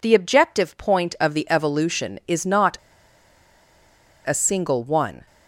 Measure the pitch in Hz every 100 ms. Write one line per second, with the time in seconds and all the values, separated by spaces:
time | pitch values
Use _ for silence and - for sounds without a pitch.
0 | 226 220 180 269 330 - 175 - - 190
1 | 175 - 156 151 - 165 151 147 165 -
2 | 107 98 - 170 185 202 190 - _ _
3 | _ _ _ _ _ _ _ _ _ _
4 | _ _ - 143 - 196 160 127 120 156
5 | 123 64 - _